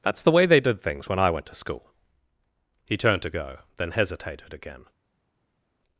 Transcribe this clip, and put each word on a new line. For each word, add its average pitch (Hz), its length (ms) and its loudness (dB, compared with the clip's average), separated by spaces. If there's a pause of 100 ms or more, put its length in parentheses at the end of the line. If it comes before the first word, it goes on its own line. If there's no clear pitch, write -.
That's - 200 -2
the 165 80 6
way 180 160 6
they 165 120 8
did 123 220 0
things 71 260 -6
when 95 120 -2
I 95 100 4
went 78 180 -4
to - 80 -18
school." - 360 -10 (960)
He 107 100 -2
turned 101 240 2
to - 80 -8
go, 76 300 -10 (180)
then 85 140 -4
hesitated 87 600 -6
again. 71 340 -18 (1160)